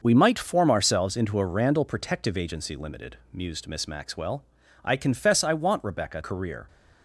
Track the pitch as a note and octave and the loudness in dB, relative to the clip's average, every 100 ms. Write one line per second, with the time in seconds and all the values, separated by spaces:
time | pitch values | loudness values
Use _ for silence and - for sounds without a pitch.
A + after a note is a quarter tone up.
0 | A#2 B2 G#3 G#3 - F3 E3 G#2+ - G2 | 6 8 6 4 0 2 4 4 4 2
1 | F#2+ A#2 A2 G#2 F#2+ F2+ B2 D3+ C3+ - | 0 0 0 0 0 2 2 2 0 -4
2 | - F3+ A#2+ F#2 E2+ D#2+ - C#2 D2+ - | -4 -2 -2 -2 -4 -6 -8 -8 -10 -10
3 | - - _ F2+ F2+ D#2+ - D#2 - D2+ | -14 -16 _ -8 -6 -8 -8 -8 -6 -8
4 | - - E2 C#3+ _ _ _ _ - C3+ | -10 -6 -6 -6 _ _ _ _ -2 0
5 | C#3+ A#2+ G#3 G3 D#3+ D#3+ E3+ G#3 G#2 E2+ | 0 2 2 2 0 0 0 0 -4 -6
6 | D2+ D#2+ - F#2 F#2 B1 G#1+ _ _ _ | -6 -8 -8 -6 -6 -8 -14 _ _ _